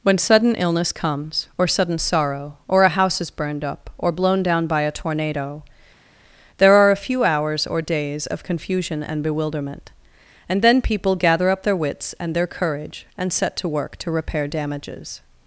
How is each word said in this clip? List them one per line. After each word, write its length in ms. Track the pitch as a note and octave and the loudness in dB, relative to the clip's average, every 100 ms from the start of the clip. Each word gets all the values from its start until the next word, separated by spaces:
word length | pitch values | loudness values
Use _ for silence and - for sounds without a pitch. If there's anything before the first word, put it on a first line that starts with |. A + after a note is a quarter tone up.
When 140 | G3 F#3+ | 2 2
sudden 380 | - A3 A#3 | 4 4 4
illness 360 | - F3 E3+ F3 | 2 0 0 -2
comes, 560 | - E3 C#3+ D3+ - - - | -2 -4 -4 -6 -8 -8 -2
or 80 | F3+ | -2
sudden 320 | - F3 E3 | 0 0 -2
sorrow, 560 | - E3 C#3+ C#3 C#3+ - - | 0 0 0 -4 -10 -14 0
or 160 | F#3+ | 4
a 60 | F#3+ | 4
house 320 | F#3+ F#3+ - | 4 0 0
is 80 | E3+ | -6
burned 340 | - D3 D3 | -6 -6 -4
up, 280 | D3 D3+ - - | -6 -8 -14 -4
or 120 | F3 | -4
blown 300 | E3 F#3 F#3+ | 0 0 2
down 240 | F3+ E3 | 2 0
by 160 | D#3+ D#3 | 0 0
a 100 | D3+ | -2
tornado, 720 | D3+ E3 D#3 D3+ D3 C#3 D3+ - - - _ _ _ _ _ _ - | -4 -6 -4 -4 -4 -6 -10 -16 -20 -20 _ _ _ _ _ _ 4
there 160 | G3 | 8
are 160 | G3+ G3+ | 8 8
a 160 | G3 | 4
few 180 | - B3+ | -2 0
hours 440 | G3+ D3+ D3+ D3+ - | 2 2 0 -2 -2
or 160 | E3 | -4
days 420 | D#3+ D#3 D3 D3 | -2 -2 -2 -6
of 180 | - E3 | -6 -8
confusion 600 | - E3+ - F#3 F3 D3+ | -4 -6 -2 -4 -2 -6
and 180 | D3+ D3+ | -4 -2
bewilderment, 680 | D3+ D3+ D#3 D3+ C#3 C#3 - - _ _ _ _ - | -2 -2 -2 -4 -8 -12 -18 -20 _ _ _ _ -4
and 140 | F#3+ | 4
then 180 | A#3 B3+ | 4 4
people 340 | - G#3+ G3 | 2 0 0
gather 360 | F#3+ E3+ E3 F#3 | 2 4 4 2
up 140 | F#3+ | 0
their 100 | G#3 | 0
wits 400 | F#3+ D3 - - - | 0 -2 -4 -10 -6
and 160 | E3+ | -4
their 120 | E3 F3 | -2 -2
courage 580 | - E3+ D3 D#3 - - | -2 -2 -2 -8 -14 -18
and 160 | - F#3 | -6 -4
set 240 | - F#3 - | 0 -2 -2
to 120 | F3 | -4
work 280 | D3 C3+ - | -2 -4 -8
to 120 | - | -4
repair 380 | D#3+ - D#3 D3 | -2 -2 -4 -4
damages. 760 | D#3 D3 C#3+ - - - - _ _ | -4 -4 -6 -10 -14 -14 -16 _ _